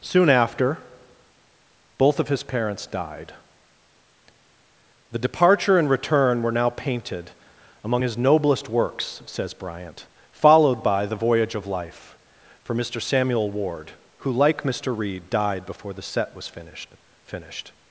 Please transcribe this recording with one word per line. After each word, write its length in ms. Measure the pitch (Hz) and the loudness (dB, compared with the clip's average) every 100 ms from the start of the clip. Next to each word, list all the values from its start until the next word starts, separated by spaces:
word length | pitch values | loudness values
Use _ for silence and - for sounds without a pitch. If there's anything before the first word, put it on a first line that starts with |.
Soon 280 | - 185 170 | 2 4 6
after, 500 | 127 117 - 131 165 - - - _ _ _ _ _ _ _ _ - | 6 4 0 -2 -2 -12 -20 -20 _ _ _ _ _ _ _ _ 2
both 200 | 135 143 | 2 2
of 80 | 147 | -2
his 140 | 139 | -4
parents 460 | - 127 107 101 - | -4 -4 -4 -6 -8
died. 460 | 98 82 73 101 - _ _ _ _ _ _ _ _ _ _ _ _ _ _ _ _ _ | -8 -8 -10 -14 -18 _ _ _ _ _ _ _ _ _ _ _ _ _ _ _ _ _
The 80 | 113 | -6
"Departure 580 | 120 - 175 196 - 185 | -6 2 4 4 4 2
and 120 | 151 | 4
Return" 520 | 135 - 147 131 120 | 0 2 2 2 2
were 100 | 117 | 0
now 200 | 117 120 | 0 0
painted, 600 | - 143 120 - 90 87 - _ _ - _ | -2 -6 -6 -6 -10 -10 -20 _ _ -20 _
"among 200 | 110 123 | -4 -2
his 160 | 127 113 | -2 0
noblest 520 | 127 156 143 131 - | 4 4 4 0 0
works," 520 | 117 95 - - - | 0 0 -4 -10 -12
says 280 | - - 95 | -12 -6 -6
Bryant, 540 | - 92 85 87 - - _ _ | -8 -12 -12 -14 -16 -20 _ _
followed 500 | - 151 160 147 117 | 4 6 8 6 2
by 220 | 107 98 | 0 0
the 120 | 101 | 0
"Voyage 400 | 104 113 117 110 | -2 2 2 0
of 120 | 107 98 | -4 -6
Life," 520 | 92 85 - - - _ _ _ _ | -6 -8 -14 -20 -20 _ _ _ _
for 120 | - | -6
Mister 260 | 117 120 117 | -4 -4 -6
Samuel 500 | - 135 131 120 104 | 0 0 2 0 0
Ward, 420 | 101 98 82 78 - _ _ | -2 -4 -6 -12 -20 _ _
who, 120 | 135 | -4
like 360 | 120 147 156 139 | 2 2 2 -4
Mister 260 | 127 - | -4 -4
Reed, 380 | 110 104 92 87 | -4 -4 -6 -4
died 340 | 110 104 98 | -2 0 -2
before 300 | 95 - 101 | -8 -12 -10
the 80 | 95 | -12
set 320 | - 123 107 | -4 -4 -4
was 120 | 95 - | -8 -14
finished 440 | 92 82 80 - - _ _ | -16 -18 -18 -18 -20 _ _
finished. 480 | - 92 80 - - _ _ | -14 -14 -12 -16 -16 _ _